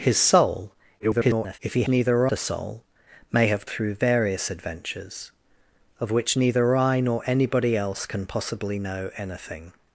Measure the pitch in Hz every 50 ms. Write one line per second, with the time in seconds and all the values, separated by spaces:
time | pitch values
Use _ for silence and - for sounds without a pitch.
0 | - 131 110 - - - - 180 143 95 87 92 95 101 _ _ _ _ _ _
1 | - 110 104 117 113 123 123 113 104 95 90 - - 110 - 127 110 135 127 127
2 | 120 123 120 120 127 131 110 - - - 87 85 90 101 107 117 _ _ _ _
3 | _ _ - - - _ - 120 117 104 104 101 - - - - 113 104 101 -
4 | 131 123 123 120 110 101 95 92 - - 95 87 - 87 82 85 - - - 92
5 | 95 95 - - - - _ _ _ _ _ _ _ _ _ _ _ _ _ _
6 | 123 104 110 120 117 - - 131 127 123 113 123 120 120 127 131 131 131 131 131
7 | 127 123 117 117 - - 127 131 135 123 - 127 117 120 117 104 101 98 95 -
8 | - - - 101 95 - - 110 - - 117 101 107 101 101 101 98 95 95 95
9 | 95 95 - - 101 92 90 - - - 82 80 82 87 - _ _ _